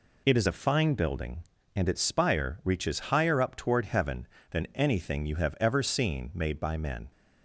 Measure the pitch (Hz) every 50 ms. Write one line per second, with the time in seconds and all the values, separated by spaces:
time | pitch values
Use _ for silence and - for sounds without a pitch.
0 | _ _ _ _ _ 135 127 120 92 92 85 - - 139 139 156 156 156 139 110
1 | 85 73 69 - 62 60 64 82 - - _ _ _ _ _ 101 90 90 87 -
2 | - - - - 170 175 110 78 69 65 76 - - 92 92 87 - 80 71 -
3 | - - - 151 160 165 156 131 127 - - - - 120 120 120 113 - - 107
4 | 82 71 65 62 62 - - - - _ - 82 80 - - - 139 147 120 87
5 | - - 73 71 73 76 76 80 85 73 - - 110 113 117 139 127 - - -
6 | 127 95 71 65 62 - - 92 82 78 76 - - 78 80 80 78 71 64 57
7 | 57 64 _ _ _ _ _ _